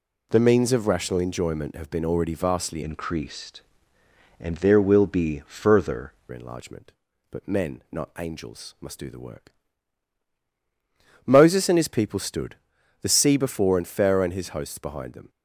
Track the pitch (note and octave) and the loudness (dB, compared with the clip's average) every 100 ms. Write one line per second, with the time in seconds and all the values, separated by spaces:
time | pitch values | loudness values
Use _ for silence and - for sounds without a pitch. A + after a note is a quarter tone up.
0 | _ _ _ A2+ A#2+ A#2+ A#2+ B2+ G#2 F2+ | _ _ _ 4 6 4 4 0 0 -2
1 | - F#2 F2+ F2+ E2+ D#2 D2 - D#2 E2+ | 0 -2 -2 -2 -4 -4 -8 -10 -8 -6
2 | D#2+ E2+ E2 D#2+ F2+ F2 - D#2+ D2+ D#2 | -2 -2 -2 -2 -2 -2 -4 -10 -10 -10
3 | - E2+ C#2+ - - - _ _ _ _ | -6 -6 -8 -14 -18 -20 _ _ _ _
4 | _ _ _ _ E2+ D#2+ F#2+ G#2 F#2+ G2+ | _ _ _ _ -10 0 4 4 6 4
5 | F#2+ F#2 D#2+ D2 - - G#2+ G#2+ D#2+ B1 | 4 0 -2 -4 -12 -2 2 2 2 -10
6 | C2 _ - B1 A#1+ A#1+ - - - _ | -12 _ -18 -16 -14 -14 -16 -20 -20 _
7 | _ _ _ - - G2 E2 B1 _ E2 | _ _ _ -14 -4 -4 -4 -8 _ -10
8 | D2 - E2+ D#2+ A#1+ A1 - _ C#2 - | -10 -10 -10 -10 -14 -16 -20 _ -16 -12
9 | C#2 A#1+ B1 G#1+ _ _ _ _ _ _ | -14 -14 -16 -18 _ _ _ _ _ _
10 | _ _ _ _ _ _ _ _ _ _ | _ _ _ _ _ _ _ _ _ _
11 | _ _ - C3+ E3 F#3+ - E3+ D#3 - | _ _ 6 8 8 6 2 2 2 -2
12 | G#2+ G2 - - B1 - _ _ _ _ | -2 -4 -6 -8 -10 -14 _ _ _ _
13 | G2 - D3 C#3 C3+ - F#2+ F#2 E2+ - | 0 2 4 2 0 0 2 2 -2 0
14 | G2 F#2+ F2+ F#2+ F2 D#2 C#2+ - C#2+ D2 | 2 2 0 -4 -8 -10 -10 -12 -12 -12
15 | B1+ A1+ - _ | -14 -16 -20 _